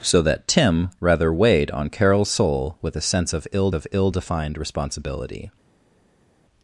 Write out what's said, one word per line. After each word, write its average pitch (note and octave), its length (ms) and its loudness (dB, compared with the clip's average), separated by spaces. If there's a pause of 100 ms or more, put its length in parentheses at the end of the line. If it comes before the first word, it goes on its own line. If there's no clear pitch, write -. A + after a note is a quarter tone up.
So F2 200 2
that D#2 240 0
Tim F2+ 420 2 (100)
rather E2 320 2
weighed E2 380 2
on D2 200 -6
Carol's G2+ 420 2
soul D2+ 500 0
with D#2+ 140 -6
a D#2 60 -4
sense F2+ 320 -2
of D#2 200 -6
ill G2 200 0
of D#2 200 -6
ill G2 160 2
defined D#2+ 480 -4
responsibility. C#2+ 960 -8 (1120)